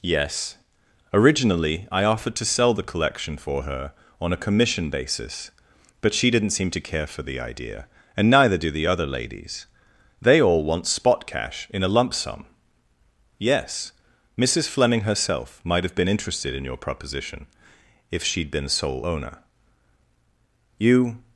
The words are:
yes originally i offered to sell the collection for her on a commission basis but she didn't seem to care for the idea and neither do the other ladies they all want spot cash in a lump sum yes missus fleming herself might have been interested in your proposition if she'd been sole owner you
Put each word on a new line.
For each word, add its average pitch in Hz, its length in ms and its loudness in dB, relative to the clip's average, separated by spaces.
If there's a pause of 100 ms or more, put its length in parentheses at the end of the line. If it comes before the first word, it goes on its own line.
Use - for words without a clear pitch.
yes 76 560 -2 (560)
originally 101 760 4
i 95 120 2
offered 110 320 0
to 113 100 -6
sell 120 280 2
the 98 100 -2
collection 78 540 -4
for 69 260 -4
her 69 280 -6 (300)
on 87 100 -2
a 87 60 -2
commission 104 520 0
basis 65 640 -8 (500)
but 104 120 2
she 123 160 2
didn't 107 220 2
seem 92 200 -2
to 90 100 -4
care 76 260 -4
for - 140 -12
the 65 180 -8
idea 58 480 -10 (280)
and 107 140 4
neither 127 280 6
do 80 140 0
the 78 160 -2
other 87 180 0
ladies 60 600 -10 (560)
they 143 200 6
all 87 220 6
want 80 240 0
spot - 400 0
cash - 440 -8
in 95 120 -2
a 92 60 2
lump 117 240 4
sum - 320 -8 (920)
yes - 540 -2 (460)
missus 127 300 2
fleming 120 340 2
herself 98 640 -2
might 87 180 0
have 90 120 -4
been 90 120 2
interested 90 480 -2
in 67 80 -6
your 64 140 -8
proposition - 680 -10 (640)
if 87 140 -6
she'd 73 280 -4
been 69 180 -4
sole 65 360 -4
owner 76 360 -6 (1400)
you 120 400 4 (180)